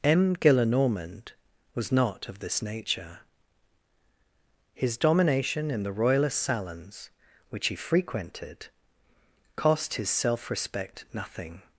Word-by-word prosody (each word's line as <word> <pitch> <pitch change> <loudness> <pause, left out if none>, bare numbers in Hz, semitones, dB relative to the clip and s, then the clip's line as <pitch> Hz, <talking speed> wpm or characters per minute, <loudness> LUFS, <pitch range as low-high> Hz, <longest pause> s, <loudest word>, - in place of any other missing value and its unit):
M. 180 +5 +5
Gillenormand 120 - +2 0.4
was 120 +3 -4
not 125 -6 +1
of 100 - -12
this - - -2
nature; 110 0 -4 1.5
his 125 -3 -2
domination 155 -1 +2
in 110 -7 -2
the 100 0 -4
Royalist 130 +6 +2
salons 95 -6 -5 0.4
which - - -3
he - - -1
frequented 140 - -3 0.9
cost 155 0 +2
his 105 - -4
self 120 +1 +1
respect - - -5
nothing. 85 +3 -9
120 Hz, 105 wpm, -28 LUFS, 105-150 Hz, 1.5 s, M